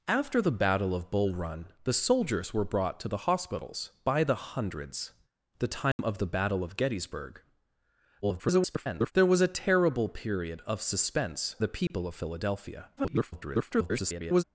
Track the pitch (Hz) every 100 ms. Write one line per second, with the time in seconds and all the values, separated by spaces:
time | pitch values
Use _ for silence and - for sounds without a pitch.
0 | - 240 294 240 190 107 98 98 98 90
1 | 87 101 101 90 85 80 85 - - -
2 | - 254 175 104 - 107 101 101 92 -
3 | 110 104 - 180 - 87 65 - - _
4 | - 143 143 120 - - 101 78 71 -
5 | - _ _ _ _ _ 120 - 139 -
6 | 113 104 90 95 101 98 87 95 131 107
7 | - 78 67 - _ _ _ _ _ _
8 | _ _ 101 90 - 180 180 - - 82
9 | - - 185 185 180 - - 185 170 123
10 | 107 - 113 98 85 82 - 107 - 98
11 | - 151 107 76 - - 107 - 175 95
12 | 87 - 80 85 101 98 - - - -
13 | 277 - - - - 69 - 233 - -
14 | 92 87 165 180 175